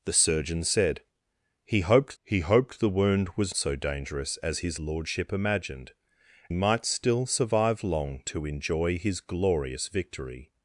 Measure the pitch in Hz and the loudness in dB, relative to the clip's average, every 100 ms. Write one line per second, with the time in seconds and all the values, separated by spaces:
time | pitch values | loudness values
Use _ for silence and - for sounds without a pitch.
0 | - - - 78 73 85 82 - 90 69 | 0 2 4 2 0 -2 0 2 2 0
1 | _ _ _ _ _ _ - 110 87 123 | _ _ _ _ _ _ -2 0 6 4
2 | 139 - - 101 80 117 131 - 110 95 | 4 -14 -2 -2 4 4 4 0 0 4
3 | 101 98 95 - 98 - - 71 71 71 | 4 2 0 -2 -2 -2 -4 -2 -2 -4
4 | 69 71 67 - 80 76 87 78 76 80 | -6 -6 -6 -6 -4 -4 -6 -6 -4 -4
5 | 80 - 87 98 104 104 - 67 64 _ | -4 -6 -4 -2 -2 -2 -4 -12 -14 _
6 | _ _ _ _ _ 87 98 113 - - | _ _ _ _ _ 0 2 2 0 0
7 | 123 120 127 - 117 110 110 113 101 80 | 2 2 0 -2 2 2 2 0 0 0
8 | 71 67 - 85 76 73 - 80 85 87 | -2 -6 -8 -6 -4 -6 -2 0 0 0
9 | 107 92 - 87 95 80 65 62 - 104 | -2 -4 -6 0 2 2 -2 -6 -4 -4
10 | 85 - 65 64 73 _ | -6 -10 -10 -10 -16 _